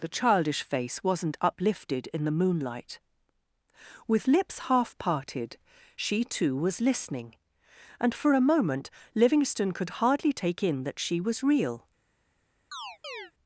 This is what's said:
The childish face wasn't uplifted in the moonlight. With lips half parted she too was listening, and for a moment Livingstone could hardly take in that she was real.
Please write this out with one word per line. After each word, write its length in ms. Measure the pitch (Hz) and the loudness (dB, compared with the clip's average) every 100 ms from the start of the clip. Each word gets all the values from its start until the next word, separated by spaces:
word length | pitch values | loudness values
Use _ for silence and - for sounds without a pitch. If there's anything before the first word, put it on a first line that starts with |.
The 60 | 165 | -8
childish 560 | - 247 196 151 143 | 0 4 4 2 -2
face 400 | - 135 123 - | -4 -4 -4 -2
wasn't 340 | 190 180 165 - | -2 0 -2 0
uplifted 640 | 180 - 185 202 - 131 - | -2 2 -2 -2 -4 -6 -4
in 180 | 160 | -4
the 60 | 151 | -2
moonlight. 680 | 156 185 170 131 120 - - _ _ _ _ _ _ _ _ - - - | 0 0 0 -4 -8 -14 -20 _ _ _ _ _ _ _ _ -20 -16 0
With 200 | 220 - | 0 4
lips 300 | 311 - - | 2 2 -8
half 380 | - 254 240 _ | 0 2 2 _
parted 600 | 185 151 131 127 117 - _ _ - | -2 -2 -4 -8 -8 -10 _ _ -20
she 280 | - - 208 | -8 -4 -2
too 320 | 233 - 156 | -2 0 0
was 260 | 135 170 180 | 2 -2 0
listening, 540 | 240 247 - 135 117 _ _ _ _ - - - | 0 0 -4 -10 -10 _ _ _ _ -20 -20 -2
and 160 | 247 | -2
for 180 | - 294 | 2 2
a 80 | 269 | 4
moment 480 | 262 320 180 135 - - - | 4 4 2 -2 -6 -20 -8
Livingstone 600 | 214 240 302 277 - 196 | 4 4 6 2 0 -2
could 280 | 180 180 - | -2 -8 0
hardly 320 | 247 285 302 | 2 2 0
take 320 | - 175 175 | 0 -2 0
in 200 | 190 139 | 0 0
that 160 | 131 - | -4 -6
she 200 | - 170 | -4 -2
was 240 | 196 226 | -2 0
real. 420 | 269 294 143 117 _ _ _ _ _ _ _ _ _ - 855 679 587 466 359 _ | 2 2 0 -4 _ _ _ _ _ _ _ _ _ -14 -12 -14 -12 -12 -14 _